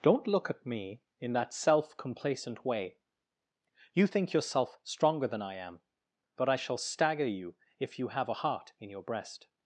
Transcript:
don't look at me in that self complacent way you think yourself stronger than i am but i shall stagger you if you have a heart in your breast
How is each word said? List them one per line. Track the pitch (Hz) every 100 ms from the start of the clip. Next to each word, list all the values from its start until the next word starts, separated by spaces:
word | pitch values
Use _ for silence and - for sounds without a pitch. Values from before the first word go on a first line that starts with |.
don't | 151 247 240
look | 202 -
at | -
me | 127 113 95 107 _ _
in | 120
that | 120 120
self | - - 156 151
complacent | - 135 117 143 131 - 113
way | 131 110 92 _ _ _ _ _ _ _ _ _ -
you | - 196
think | 202 185
yourself | 151 - 135 123 -
stronger | - - 156 160 127
than | 107
i | 98 95
am | 90 87 _ _ _ _ _ -
but | 131
i | 131
shall | - 127
stagger | - - 156 151 135
you | 95 90 - _ _
if | 127 -
you | 120
have | 135 117
a |
heart | 107 151 120 - _
in | 104
your | 98
breast | 92 113 - - - _